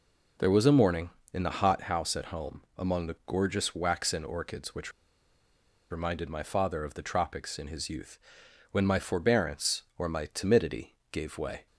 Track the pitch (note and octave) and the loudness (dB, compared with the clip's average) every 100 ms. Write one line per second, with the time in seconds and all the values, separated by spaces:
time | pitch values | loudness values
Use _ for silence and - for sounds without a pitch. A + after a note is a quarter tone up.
0 | _ _ _ _ F#2 G2+ C3 C#3+ G2 E2+ | _ _ _ _ 4 6 8 8 6 4
1 | E2+ _ _ F2+ F2+ - G2 - - E2+ | -6 _ _ -4 -4 2 4 4 0 -2
2 | E2 - - E2 C#2+ C2+ _ - F#2 F2+ | -2 -6 -6 -8 -8 -10 _ -6 -2 0
3 | E2 D#2+ - F#2 F#2+ G2+ - E2+ F2 E2+ | -2 -8 -4 0 0 0 -4 -2 0 0
4 | - E2+ D#2 F2 D#2+ C#2+ - - - - | -2 -4 -4 -6 -6 -10 -10 -12 -12 -16
5 | _ _ _ _ _ _ _ _ _ E2 | _ _ _ _ _ _ _ _ _ -4
6 | E2+ E2+ E2 D#2 D2+ G2 F#2+ D#2+ D2+ - | -2 -2 -4 -6 -2 0 0 -2 -6 -8
7 | D2+ F2+ E2+ D#2 - - C#2+ D#2+ - - | -2 -2 -2 -4 -10 -10 -8 -8 -8 -8
8 | - - - - - - _ G2+ G2 F#2+ | -10 -20 -20 -20 -20 -20 _ 0 2 2
9 | - F2+ G2 A#2 D#2+ D2 - - _ - | 0 0 4 4 2 -2 -4 -4 _ -6
10 | E2+ D#2+ D2+ - G2 A2+ D#2 A#1+ - _ | -4 -4 -6 -4 4 4 4 -6 -10 _
11 | _ D#2+ D2+ - C#2+ - _ | _ -8 -8 -6 -6 -8 _